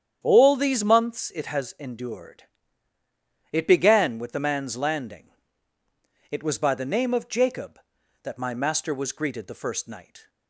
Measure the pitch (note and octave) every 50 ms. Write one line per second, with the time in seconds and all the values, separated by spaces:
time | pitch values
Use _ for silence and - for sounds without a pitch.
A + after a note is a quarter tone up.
0 | _ _ _ _ - C3+ F3+ A3+ C4+ C#4 C#4+ A#3+ C#4+ C#4 C4+ A3 G#3 G#3 A3 A#3
1 | A#3 A#3+ A3+ - - - - E3+ C#3+ - D#3 C#3+ C3 - - - D3 B2+ A#2+ A2
2 | B2 A#2+ A2 F#2+ E2+ E2 D2 - _ _ _ _ _ _ _ _ _ _ _ _
3 | _ _ _ _ _ _ _ _ _ _ - D#3+ E3 - F#3 D#3 B2+ G3+ A3 G#3+
4 | F3+ C3+ A2+ A2+ A#2 A#2+ - C#3+ C#3+ D3 C#3+ C#3+ C#3 C3 A2 B2 C#3 D3+ D#3 D3+
5 | B2+ G#2+ F#2+ D#2+ - _ _ _ _ _ _ _ _ _ _ _ _ _ _ _
6 | _ _ _ _ _ _ - D3+ D3 D#3 C#3 - D3+ C#3+ C3 A2+ C3 C3 F3 A#3
7 | C4 B3 A#3+ A#3+ F#3 _ - A3+ B3+ B3+ - - G2+ F2+ _ - _ _ _ _
8 | _ _ _ _ _ C3+ A#2 B2 B2+ B2+ A#2+ A#2+ C3+ D3+ D#3 - - D#3+ C#3+ C3
9 | C#3 C3+ - - D#3 D3 A#2 B2 G2+ - B2 - - B2+ G#2 - - - A2 F#2
10 | F2+ _ _ - - _ _ _ _